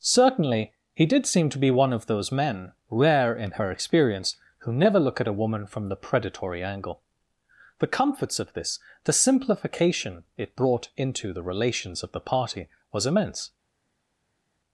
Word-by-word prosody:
Certainly 150 - +4 0.2
he 160 - +5
did 275 +6 +3
seem 175 - +3
to 135 - -6
be 135 -1 +4
one 130 0 +4
of 115 -1 -5
those 105 -1 -2
men, 130 -10 -2 0.2
rare 130 -1 +4
in 105 -5 -7
her 95 0 -3
experience, 110 - +1 0.2
who 115 - -6
never 200 - +5
look 130 -7 0
at 125 - -2
a 110 - -1
woman 110 0 -3
from 100 -1 -8
the 95 - -4
predatory 90 -2 -4
angle. 100 0 -8 0.8
The - - +1
comforts 270 +1 0
of - - -6
this, - - -4 0.2
the - - +1
simplification 200 - +2
it - - -9
brought 125 -2 0
into 125 -7 -4
the 85 - -10
relations 100 -1 -3
of - - -11
the - - -7
party, 130 -3 -3 0.2
was - - -1
immense. - - -1
120 Hz, 165 wpm, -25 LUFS, 105-160 Hz, 0.8 s, he